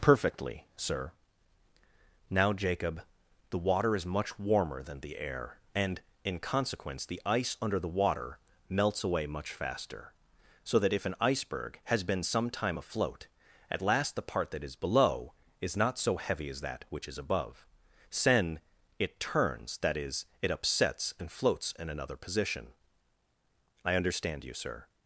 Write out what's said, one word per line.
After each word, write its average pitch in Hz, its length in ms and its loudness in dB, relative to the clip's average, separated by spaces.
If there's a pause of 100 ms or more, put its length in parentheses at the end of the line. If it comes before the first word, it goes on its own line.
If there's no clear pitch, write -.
"Perfectly, 80 640 4 (100)
sir," 69 360 -4 (1160)
Now, 95 260 4
Jacob, 90 500 -2 (480)
the 92 80 -2
water 95 360 4
is 90 100 -4
much 95 340 -2
warmer 98 420 2
than 69 200 -10
the 71 160 -8
air, 65 420 -8 (160)
and, 95 260 0 (220)
in 90 160 -2
consequence, - 680 -4
the - 200 -8
ice 120 360 0
under 101 180 2
the 87 80 -2
water 82 520 2 (280)
melts 101 360 2
away 85 240 0
much 73 260 -6
faster; - 600 -8 (500)
so - 160 4
that 98 140 4
if 101 120 0
an 92 160 -2
iceberg 117 640 -2
has 110 180 2
been 92 200 0
some 117 260 0
time 90 280 -2
afloat, - 500 -4 (420)
at 85 120 -4
last 113 340 2
the 110 60 -2
part - 300 -2
that 71 120 -6
is 69 120 -10
below 92 580 2 (260)
is 92 180 -4
not 117 220 0
so 98 180 2
heavy 76 320 -2
as 67 120 -8
that 65 280 -8
which - 180 -6
is 71 100 -10
above; 73 500 -2 (440)
sen 92 500 4 (380)
it - 200 -2
turns, 67 600 0
that 76 180 0
is, 71 300 -4 (160)
it 87 80 2
upsets - 680 0
and 87 120 -8
floats - 480 0
in 82 100 -6
another 71 280 -6
position."" 87 580 -4 (1120)
I 90 100 2
understand 85 500 0
you, 64 80 -12
sir." 60 340 -10 (180)